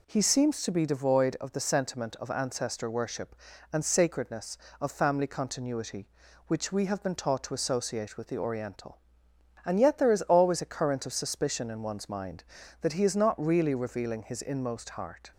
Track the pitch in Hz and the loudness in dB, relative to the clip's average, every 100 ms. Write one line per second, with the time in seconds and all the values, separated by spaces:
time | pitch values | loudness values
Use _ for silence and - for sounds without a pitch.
0 | _ 214 196 269 302 - - 170 156 139 | _ 2 4 4 4 2 -2 0 0 0
1 | 135 131 131 131 131 139 - 151 131 127 | 4 4 4 0 -6 -4 0 0 0 -6
2 | 113 - 117 131 131 - 120 - 117 117 | -8 -8 -6 -4 -4 -4 -6 -4 -4 -2
3 | 117 - 101 - - - - 156 - - | -4 -6 -10 -14 -20 -20 -6 -4 0 4
4 | 170 - 117 113 - - - - 143 - | 4 2 -6 -8 -10 -14 -18 -6 -6 2
5 | 151 143 139 - 131 - 123 117 110 101 | 2 2 -2 -2 -6 -6 -6 -6 -6 -10
6 | 98 _ - - - 160 - 190 190 202 | -14 _ -20 -20 -4 -2 0 0 0 0
7 | 226 175 151 131 - 135 - 127 - 117 | -2 -2 0 -2 -2 -6 -2 -2 -2 -6
8 | 107 - 113 117 110 113 104 95 - - | -6 -10 -8 -4 -4 -4 -6 -10 -18 -20
9 | _ _ _ _ _ - - 185 269 294 | _ _ _ _ _ -10 -2 4 4 6
10 | 262 214 - 175 180 170 165 - 151 135 | 4 4 6 6 6 2 -4 0 0 0
11 | 131 - 151 - 147 - 117 110 107 104 | -4 -6 -6 -2 -2 -2 -6 -6 -6 -6
12 | - 101 95 82 - - - - 160 165 | -6 -6 -6 -10 -16 -20 -20 -4 -2 2
13 | 202 202 214 - 151 170 156 127 120 123 | 2 4 2 2 2 4 4 0 -2 -2
14 | 117 113 - 123 - 135 127 117 - - | -4 -4 -6 -8 -4 -4 -2 -6 -10 -10
15 | 87 87 - | -10 -12 -20